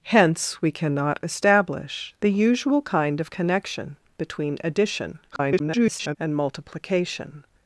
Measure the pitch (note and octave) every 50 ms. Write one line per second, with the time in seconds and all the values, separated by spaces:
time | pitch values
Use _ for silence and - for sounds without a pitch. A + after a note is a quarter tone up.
0 | _ - A3 A3+ F#3 D#3+ E3 - - - - - - D#3+ - - D#3+ D3+ C#3+ C#3
1 | C#3+ D3 D3 - - E3 - - - G3+ G3+ G#3 F#3+ - C#3+ - - C3+ - -
2 | - - _ _ - G#3 G3 G3+ G#3+ A#3 B3 A#3+ - C#4 C#4+ D4 C#4+ - - D#3+
3 | D3 D3 D3 D3 D#3+ - - - E3+ F3 F3+ G3 - - - - - C#3 C#3+ _
4 | _ _ _ - D#3+ - - - D3+ D3 C#3+ - - E3+ D3+ - G#3 G#3 - -
5 | - E2 - - _ _ - - C#3 C#3 C#3+ F#3 D3 D3+ D#3+ A#3+ A#3 A3 - -
6 | - D#3 D3+ _ D#3+ D#3 D3 D3 C#3+ C#3 - - - - - D#3+ - - F#3+ F3+
7 | F3+ - - - - - D3 D3 - _ _ _ _